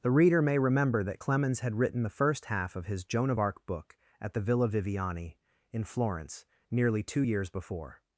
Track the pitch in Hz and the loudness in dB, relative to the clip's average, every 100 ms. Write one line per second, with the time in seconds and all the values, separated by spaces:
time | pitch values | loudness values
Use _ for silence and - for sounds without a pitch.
0 | 127 139 175 170 147 143 131 131 139 113 | 4 6 6 6 4 4 4 4 4 2
1 | 95 - - 139 139 123 123 110 123 123 | 0 -4 -2 0 0 0 -2 0 0 0
2 | 110 - 143 143 - 101 90 92 87 95 | -4 0 0 0 -4 -4 -4 -6 -6 -6
3 | - 117 131 113 104 - - 85 - - | -2 -2 0 0 -2 -4 -8 -8 -8 -20
4 | _ _ 107 113 101 120 120 107 98 98 | _ _ -6 -4 0 2 2 0 -2 -2
5 | 92 85 85 - _ _ _ 113 104 - | -2 -4 -10 -16 _ _ _ -8 -6 -2
6 | 117 85 78 - _ _ _ 117 120 107 | -2 -2 -8 -16 _ _ _ 0 2 0
7 | - 143 131 104 92 98 - 90 71 - | -2 -2 0 -2 -4 -8 -8 -10 -10 -16
8 | _ | _